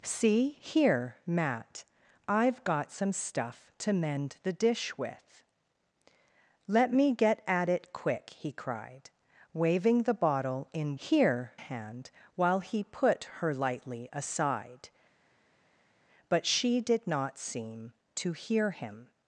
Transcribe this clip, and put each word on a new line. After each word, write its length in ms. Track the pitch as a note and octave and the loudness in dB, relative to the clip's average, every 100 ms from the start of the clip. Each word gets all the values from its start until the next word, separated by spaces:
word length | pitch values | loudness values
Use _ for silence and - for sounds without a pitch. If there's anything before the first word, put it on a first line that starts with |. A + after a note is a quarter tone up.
"See, 540 | - - A3+ G#3+ C4+ D4 | -8 2 4 4 2 -4
here, 580 | - D#4 C4+ B2+ B2 - - | -2 4 4 4 0 -8 -4
Matt, 560 | E3+ D3+ A2+ - - - _ _ _ - | 0 0 -4 -8 -20 -20 _ _ _ -2
I've 360 | G#3 B3 B3 | 2 2 0
got 280 | - D3+ C#3+ | -2 -2 -2
some 200 | - G3 | -4 -2
stuff 600 | F#3+ - - A#2+ - - _ | -2 -4 -4 -4 -8 -20 _
to 140 | G#3+ | -2
mend 440 | G3 D#3+ C#3+ C#3+ - | -2 -2 -2 -4 -6
the 100 | F#3+ | -8
dish 440 | F3 A3+ A#3 - - | 0 0 0 -6 -6
with! 460 | A#2 - _ - _ _ _ _ _ _ _ _ _ _ _ _ - | -8 -8 _ -20 _ _ _ _ _ _ _ _ _ _ _ _ 0
Let 240 | G#3+ B3 | 4 4
me 200 | B3+ C#4+ | 6 4
get 280 | A#3 G#3+ A3 - | 4 4 2 0
at 220 | F3+ F3 | 0 2
it 240 | F3+ - | 0 -2
quick," 380 | - D#3+ B2 - | -4 -2 -2 -6
he 200 | - D#3 | -10 -10
cried, 580 | - - A2+ A2+ C3 - _ _ _ - | -8 -8 -8 -10 -18 -20 _ _ _ -14
waving 500 | D#3+ E3 F3+ G3+ A#3+ | -2 2 4 4 2
the 100 | A#3 | 2
bottle 540 | A#3 E3 C3+ C3 C3 C#3+ | 2 2 2 -2 -4 -6
in 240 | D#3+ D3 C#3 | -4 -4 -4
here 580 | - D#4 G#3 B2 A#2+ | 2 4 6 2 -4
hand 560 | - - B2 G#2+ A#2+ - - - | -14 -10 -8 -8 -12 -16 -20 -16
while 260 | - F3 F#3+ | 0 2 2
he 220 | F#3 A3 | -2 -6
put 420 | - - B3+ - | -6 2 2 2
her 280 | - - E3 | -4 -4 -2
lightly 560 | C3+ C3 B2+ - A#2+ B2 | 0 -2 -4 -8 -12 -8
aside; 760 | C#3+ - - D3 A#2 A#2 B2+ - _ _ _ _ _ _ _ _ _ _ _ _ _ _ | -8 -6 -2 0 0 -6 -18 -20 _ _ _ _ _ _ _ _ _ _ _ _ _ _
but 180 | E3+ - | 0 2
she 340 | - B3 B3 | 0 2 2
did 260 | A#3 A3+ - | 2 0 2
not 320 | D3 C3+ - | -2 -2 -6
seem 540 | - B2 A2 A2+ A#2 _ _ - | -10 -8 -10 -12 -16 _ _ -6
to 160 | F3+ | -4
hear 380 | D#3+ - A3 G#3+ | -6 -2 0 0
him. 380 | E3+ A2+ G#2 B2 _ | -4 -12 -12 -20 _